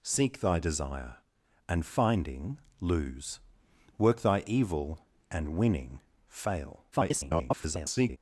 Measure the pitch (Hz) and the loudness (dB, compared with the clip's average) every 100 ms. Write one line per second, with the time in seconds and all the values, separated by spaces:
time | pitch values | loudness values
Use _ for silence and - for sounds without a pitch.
0 | - - 135 - 101 85 80 76 69 69 | -2 2 2 2 2 2 2 -2 -4 -6
1 | 62 - _ _ _ _ - 85 80 - | -10 -16 _ _ _ _ -2 -2 0 2
2 | 113 107 69 65 85 143 - _ 90 85 | 4 2 0 -6 -8 -10 -14 _ 0 0
3 | 69 65 - - - - _ _ - - | 0 -8 -12 -14 -18 -20 _ _ -20 2
4 | 110 113 110 98 - 123 107 80 71 82 | 4 4 2 2 2 0 2 0 -4 -8
5 | _ _ _ 87 76 82 117 80 62 65 | _ _ _ -4 -2 2 2 2 -2 -14
6 | _ _ _ - 107 90 69 - _ - | _ _ _ -6 -4 -4 -6 -14 _ -2
7 | 190 - - 82 - - 78 82 78 - | 0 -2 0 -2 0 -4 -2 -4 -4 0
8 | 127 - | 0 0